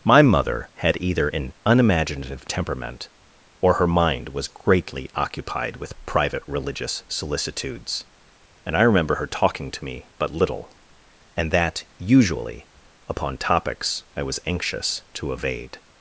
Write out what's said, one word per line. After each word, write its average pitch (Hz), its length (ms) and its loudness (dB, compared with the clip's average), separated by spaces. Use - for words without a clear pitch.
My 127 200 8
mother 64 520 2
had - 260 0
either 82 280 0
an 73 280 -4
unimaginative 78 800 4
temperament 64 640 -6
or 90 120 6
her 90 120 2
mind 82 420 2
was 69 200 -8
greatly 82 680 0
occupied - 640 -6
with - 180 -10
private 71 420 0
religious 69 640 -6
solicitudes, - 960 -6
and 80 100 -2
I 101 60 4
remember 87 320 4
her 73 120 -4
talking - 440 -2
to - 140 -10
me 64 200 -10
but 71 160 -4
little, - 340 -2
and 82 160 -2
that 87 340 0
usually 87 680 2
upon 69 300 -6
topics - 640 -2
I 73 80 -6
was 67 240 -6
anxious - 540 -6
to 69 180 -6
evade. 64 460 -8